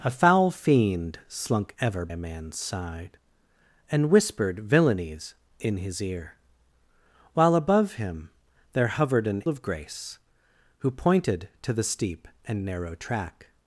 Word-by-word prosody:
A 130 - +1
foul 175 +9 +6
fiend 105 - +2
slunk 105 -2 -3
ever 95 -9 -2
a 85 - -10
man's 80 -2 -10
side 85 -2 -7 0.7
and 150 0 +2
whispered 110 - +3
villainies 90 - +3 0.3
in 105 -4 -2
his 90 0 -6
ear, 90 -5 -7 1.0
while 165 +1 +6
above 195 +5 +4
him 85 -8 -8 0.5
there 120 -2 +3
hovered 130 -7 +1
an 100 -1 -2
of 145 -6 -2
grace 80 -7 -8 0.6
who 135 - 0
pointed 130 - +1
to 125 - -2
the 110 -2 -1
steep 90 -7 -3 0.2
and 105 -4 -4
narrow 90 -3 -7
track. - - -7
105 Hz, 130 wpm, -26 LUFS, 85-145 Hz, 1.0 s, foul